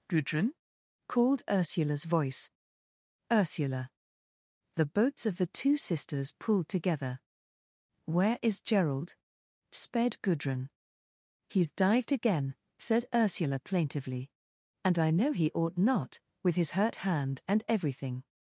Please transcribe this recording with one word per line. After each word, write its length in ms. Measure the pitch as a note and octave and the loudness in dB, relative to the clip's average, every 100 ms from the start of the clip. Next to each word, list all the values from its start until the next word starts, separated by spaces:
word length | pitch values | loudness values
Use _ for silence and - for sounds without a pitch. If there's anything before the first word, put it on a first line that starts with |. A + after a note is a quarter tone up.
| - | 0
"Gudrun?" 460 | E3 D3 D3+ A3 - _ _ _ _ - | -2 0 0 -2 -4 _ _ _ _ -4
called 360 | B3 B3 C4+ - | 2 2 2 0
Ursula's 540 | G3 E3+ - D3 C#3+ | 0 0 0 0 -2
voice. 460 | E3 E3 C3+ - - _ _ _ _ _ _ _ _ | 0 0 0 -4 -12 _ _ _ _ _ _ _ _
"Ursula!" 600 | A3+ F3+ - C#3 B2+ B2+ _ _ _ _ _ _ _ _ | 2 2 -2 -2 -4 -8 _ _ _ _ _ _ _ _
The 100 | - | -2
boats 400 | D3 G#3 B3+ - | 0 2 0 0
of 120 | A3 F3 | -4 0
the 80 | |
two 320 | F3+ - C#4 C#4+ | -2 0 0 0
sisters 560 | - D#3 - C#3 C#3 | 0 -4 -2 -4 -4
pulled 360 | - - G#3 E3 | -6 0 0 2
together. 500 | F3+ F#3 D3+ C3 C3 _ _ _ _ _ _ _ _ | -2 -2 -2 -4 -6 _ _ _ _ _ _ _ _
"Where 340 | - E3+ G3+ A#3+ | -2 0 2 2
is 200 | A#3 G3 | -2 -2
Gerald?" 540 | - G#3 D#3+ C3+ D#3+ - _ _ _ _ _ | 0 2 2 0 -4 -12 _ _ _ _ _
sped 500 | - - A#3 A#3+ - | -8 -4 -2 -2 0
Gudrun. 480 | G3 D#3 C#3 B2+ C3 _ _ _ _ _ _ _ _ | -2 0 0 -4 -6 _ _ _ _ _ _ _ _
"He's 260 | F#3+ E3+ | 0 0
dived 380 | - F#3+ A#3 - | 2 2 2 0
again," 440 | C#4 A3+ D#3+ C#3 - _ _ | 0 2 0 -2 -6 _ _
said 260 | - A#3 - | 0 0 2
Ursula 460 | A#3+ G#3+ - D3 C3+ | 2 2 0 -2 -2
plaintively. 720 | - F#3 D3+ C#3+ C3 B2+ C3 _ _ _ _ _ | -2 0 0 -2 -4 -8 -8 _ _ _ _ _
"And 140 | F#3 F3 | 0 2
I 140 | D#3+ | 2
know 200 | E3 C4+ | 2 0
he 200 | A3+ D#3 | 0 0
ought 260 | E3 E3 F3 | 0 -2 0
not, 420 | G#3+ A#3+ B2+ - _ _ | 2 0 -2 -12 _ _
with 120 | F#3 | -2
his 160 | E3+ E3 | 0 0
hurt 260 | F3+ A3 - | 0 -2 -2
hand 460 | G3 D#3 C3+ C3+ - | -2 0 -2 -4 -2
and 160 | G#3 - | -2 0
everything." 560 | A3 D#3 B2+ C3+ B2 - _ | 0 -2 -4 -6 -6 -10 _